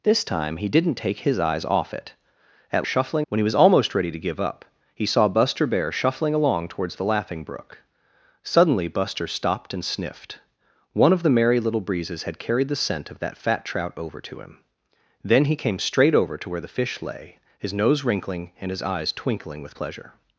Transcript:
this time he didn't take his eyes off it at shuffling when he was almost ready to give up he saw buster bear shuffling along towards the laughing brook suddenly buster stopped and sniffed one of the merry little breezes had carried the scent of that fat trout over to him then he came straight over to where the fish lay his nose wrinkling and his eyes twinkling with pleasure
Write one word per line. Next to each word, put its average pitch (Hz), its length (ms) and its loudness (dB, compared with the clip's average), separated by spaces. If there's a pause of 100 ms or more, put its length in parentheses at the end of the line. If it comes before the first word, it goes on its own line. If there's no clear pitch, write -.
this 220 200 4
time 80 340 -2
he 101 100 -4
didn't 156 280 2
take - 240 -4
his 131 200 0
eyes 80 260 0
off - 280 0
it - 200 -12 (580)
at 90 160 0
shuffling 147 460 -2
when 110 100 -2
he 107 60 2
was 110 100 0
almost 156 400 6
ready 87 180 0
to 82 80 -8
give 87 200 -4
up - 240 -4 (300)
he 107 120 -2
saw 107 220 4
buster 117 380 2
bear 92 240 0
shuffling 151 440 -2
along 113 340 0
towards 90 280 -6
the 95 80 -4
laughing 98 400 -2
brook - 340 -14 (640)
suddenly 131 440 4
buster 95 380 -2
stopped - 460 -2
and 90 120 -6
sniffed - 560 -8 (520)
one 135 220 6
of 175 80 0
the 165 80 4
merry 120 280 4
little 110 220 0
breezes 90 440 -4
had 82 140 -8
carried 127 300 -2
the 143 80 -2
scent 78 340 -4
of 73 100 -16
that - 180 -8
fat - 260 -2
trout 87 320 -6
over 80 240 -8
to - 200 -14
him 50 180 -18 (680)
then 123 220 4
he 147 100 0
came 104 220 -2
straight 151 360 2
over 82 220 2
to - 140 -10
where 87 100 -4
the 80 80 -12
fish - 320 -4
lay - 380 -10 (200)
his 95 140 -6
nose 123 320 2
wrinkling 92 560 -4
and 95 100 -6
his 95 120 -6
eyes 82 300 -4
twinkling 82 500 -6
with 73 160 -16
pleasure - 380 -10 (240)